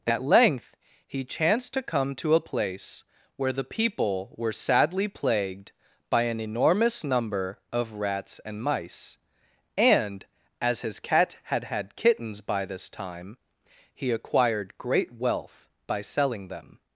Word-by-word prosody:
At 115 +1 +2
length 145 - +5 0.3
he 135 -1 -4
chanced 185 - +1
to 265 - 0
come 140 - -1
to 155 +4 +1
a 165 - +6
place 95 -2 -3 0.3
where 130 -1 0
the 135 +1 -2
people 120 - -1
were 115 -1 -1
sadly 190 - +3
plagued 100 - -2 0.4
by 120 - +4
an 115 -1 -2
enormous 175 - +3
number 110 -8 -1
of 120 -2 -2
rats 100 -2 -3
and 105 0 -7
mice, - - -3 0.6
and 100 -2 +4 0.4
as 120 -1 +1
his 110 -4 -4
cat - - +3
had - - -2
had 100 0 -5
kittens 115 - +2
by 100 -1 -2
this 95 -1 -4
time, 95 +3 -10 0.6
he 130 - -2
acquired 110 -3 +1
great 125 -1 0
wealth 120 +1 -3 0.2
by 100 - -2
selling 115 -5 -1
them. - - -13
115 Hz, 140 wpm, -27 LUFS, 100-135 Hz, 0.6 s, a